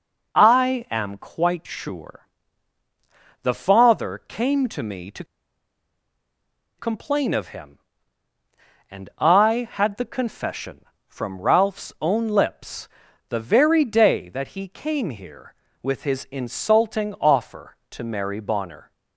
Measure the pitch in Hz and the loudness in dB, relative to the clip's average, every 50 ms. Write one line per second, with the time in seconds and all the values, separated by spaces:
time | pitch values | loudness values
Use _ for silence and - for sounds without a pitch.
0 | _ _ _ _ _ _ _ 156 196 220 247 262 254 254 262 247 226 _ 113 113 | _ _ _ _ _ _ _ 6 6 8 6 4 2 0 -2 -4 -4 _ -4 -4
1 | 104 - 202 - - - - - 165 175 180 165 _ - - - - - 95 85 | -2 -4 -8 -10 -14 -16 -4 0 0 0 0 -2 _ -14 -14 -10 -8 -8 -8 -8
2 | 78 78 - - _ _ _ _ _ _ _ _ _ _ _ _ _ _ _ _ | -12 -14 -18 -20 _ _ _ _ _ _ _ _ _ _ _ _ _ _ _ _
3 | _ _ _ _ _ _ _ _ _ 127 120 - - - 196 226 247 240 214 143 | _ _ _ _ _ _ _ _ _ -2 -2 -2 2 4 6 6 8 6 4 2
4 | 120 95 95 104 _ - - - 233 269 285 277 269 226 - - 117 107 101 92 | 0 -6 -6 -8 _ -14 -6 -4 -2 0 0 0 -2 -2 -4 -6 -6 -6 -6 -8
5 | 87 98 _ - - _ _ _ _ _ _ _ _ _ _ _ _ _ _ _ | -8 -12 _ -14 -16 _ _ _ _ _ _ _ _ _ _ _ _ _ _ _
6 | _ _ _ _ _ _ _ _ _ _ _ _ _ _ _ _ - 233 226 208 | _ _ _ _ _ _ _ _ _ _ _ _ _ _ _ _ -6 -6 -6 -6
7 | - - 285 294 285 220 143 110 92 - - 92 78 71 69 _ _ _ _ _ | -4 -2 -2 0 0 0 0 -2 -2 -4 -12 -12 -12 -12 -16 _ _ _ _ _
8 | _ _ _ _ _ _ _ _ _ _ _ _ _ _ _ _ _ _ 98 98 | _ _ _ _ _ _ _ _ _ _ _ _ _ _ _ _ _ _ -14 -14
9 | 98 - _ _ 135 160 175 196 214 220 226 240 247 - - - 202 220 202 - | -14 -16 _ _ 2 4 6 6 4 4 0 -2 -6 -8 -4 -2 -2 -2 -2 -6
10 | 247 - - - 247 220 - - - 101 - - - 92 78 - _ _ _ _ | -8 -6 -4 -4 -4 -4 -4 -6 -6 -6 -6 -8 -12 -12 -14 -16 _ _ _ _
11 | _ _ _ - 120 98 95 92 92 117 147 180 196 202 - - - - - _ | _ _ _ -6 -6 -6 -6 -2 2 4 4 4 4 2 -2 -10 -18 -18 -10 _
12 | - 165 202 226 226 220 208 208 147 95 - _ - - - - - _ _ _ | -2 0 0 0 -2 0 2 2 2 2 -2 _ -18 -16 -14 -16 -16 _ _ _
13 | _ _ _ _ _ _ 120 113 113 120 180 247 294 311 320 320 294 226 202 226 | _ _ _ _ _ _ -6 -6 0 2 4 4 6 6 4 2 2 2 4 4
14 | 220 185 127 98 85 87 104 131 139 - - 190 196 185 _ - - 302 311 294 | 6 6 4 0 -4 -8 -6 -8 -8 -6 -8 -10 -10 -10 _ -10 -6 -4 -4 -2
15 | 240 160 117 92 92 80 73 65 - - _ _ _ _ _ _ - 131 135 - | -4 -4 -6 -8 -12 -16 -16 -18 -20 -20 _ _ _ _ _ _ -4 -4 -4 -2
16 | - 143 135 131 - - - 139 127 117 - - - - 214 220 233 214 - 220 | -2 -4 -4 -4 -6 -10 -8 -6 -6 -6 -6 -8 0 2 2 2 2 0 -4 -4
17 | 208 208 190 _ - 151 143 123 - - - 78 71 - _ _ _ _ - - | -4 -4 -6 _ 2 4 4 2 0 -6 -18 -18 -18 -18 _ _ _ _ -10 -8
18 | 120 117 110 101 98 98 101 107 107 98 110 101 95 87 78 76 - _ _ _ | -6 -4 -4 -4 -2 -4 -4 -6 -4 -2 -2 -2 -4 -6 -10 -18 -20 _ _ _
19 | _ _ _ | _ _ _